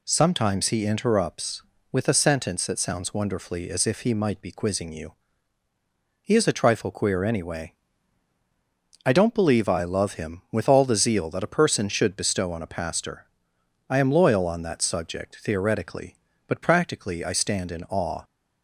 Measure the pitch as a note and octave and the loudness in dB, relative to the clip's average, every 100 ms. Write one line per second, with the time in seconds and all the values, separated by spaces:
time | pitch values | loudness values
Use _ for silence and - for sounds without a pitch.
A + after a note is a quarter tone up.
0 | - - D#3+ F3+ G#2+ G2 - A2+ G#2 G#2+ | -4 2 2 4 0 0 -2 -2 0 0
1 | B2 G#2+ E2 - - - _ _ _ C3+ | 2 0 0 -6 -12 -12 _ _ _ -2
2 | C#3+ C3+ D#3 C#3 - F2+ - F#2 - F2+ | 2 4 4 2 -2 -6 -4 -4 -4 -6
3 | F#2 G#2 G2+ F#2 - F2 F2 F#2 A#2 G#2 | -6 -4 -2 -4 -6 -8 -4 -2 -2 -2
4 | B2+ G#2+ G#2 F#2+ F#2 - A2 F#2+ E2 D#2+ | -2 0 -2 -4 -10 -4 -4 -4 -8 -10
5 | D#2+ _ _ _ _ _ _ _ _ _ | -12 _ _ _ _ _ _ _ _ _
6 | _ _ - A3 E3+ - B2 A2+ G2 - | _ _ 2 4 4 4 4 4 -4 -2
7 | G#2 F#2 G2+ A2+ E2+ E2 D#2+ _ _ _ | 0 2 0 -2 -4 -8 -10 _ _ _
8 | _ _ _ _ _ _ _ _ _ _ | _ _ _ _ _ _ _ _ _ _
9 | C3+ C3 A3+ - F3 A#2 G#2+ F2+ F2 F#2+ | 2 4 4 4 4 4 4 0 0 0
10 | G2+ - D#2+ E2+ _ A2 B2 C3+ C3 G#2 | 0 -2 -10 -10 _ -2 4 6 6 2
11 | A#2 G#2+ D#2+ F#2 G2+ - D#3 - G2+ - | 2 0 -2 -6 -4 2 2 2 -2 0
12 | A2 F#2 - - F#2 E2 D#2 - E2+ - | 0 0 -4 -2 -4 -6 -8 -8 -6 -6
13 | - - _ _ _ _ _ _ _ C3 | -8 -14 _ _ _ _ _ _ _ 0
14 | C3+ D3+ F3+ G#2 F2 E2+ E2 - - F2 | 4 6 6 4 0 -4 -8 -4 -4 -4
15 | E2 - - - - G2+ G#2 G2+ - - | -6 -10 -12 -8 -4 -2 0 -2 -4 -12
16 | - _ _ _ _ - - E3+ F3 G#2+ | -14 _ _ _ _ -4 2 2 2 -6
17 | G#2 E2+ E2+ F2+ - G2+ F2+ E2+ - G2 | -6 -6 -4 -2 -2 -2 -4 -10 -6 -4
18 | E2+ D2+ - _ _ _ | -4 -6 -12 _ _ _